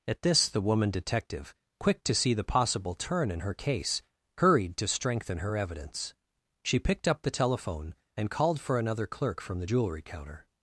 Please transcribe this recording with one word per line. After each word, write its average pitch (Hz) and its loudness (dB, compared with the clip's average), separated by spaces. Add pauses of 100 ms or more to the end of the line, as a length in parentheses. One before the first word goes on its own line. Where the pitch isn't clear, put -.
At - -4
this 175 4
the 107 0
woman 107 4
detective, - -4 (240)
quick - 2
to 123 2
see 127 4
the 107 0
possible 104 0
turn 170 -2
in 85 -4
her 98 -4
case, - -2 (360)
hurried 120 4
to 104 -2
strengthen 110 -2
her 101 -2
evidence. 87 -6 (480)
She - 2
picked - 0
up - 0
the - -2
telephone 98 -2 (240)
and 107 -2
called 156 0
for 127 0
another 113 -2
clerk - -4
from 90 -6
the 90 -4
jewelry 95 0
counter. 76 -12 (160)